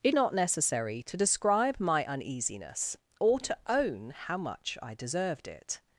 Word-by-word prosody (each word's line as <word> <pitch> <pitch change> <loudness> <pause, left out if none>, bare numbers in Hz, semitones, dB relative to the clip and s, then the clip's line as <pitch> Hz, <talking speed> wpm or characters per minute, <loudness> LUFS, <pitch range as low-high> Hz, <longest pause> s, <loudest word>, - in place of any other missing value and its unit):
It 260 +5 +5
not 265 -8 +4
necessary 125 - +2
to 180 - -9
describe 210 +6 +4
my 160 -5 +3
uneasiness, 130 -7 -4 0.2
or 235 +4 +6
to 330 +5 -3
own 225 - 0
how 180 - -2
much 180 -3 -5
I 120 -4 -10
deserved 155 - -3
it. - - -7
175 Hz, 150 wpm, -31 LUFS, -, 0.2 s, or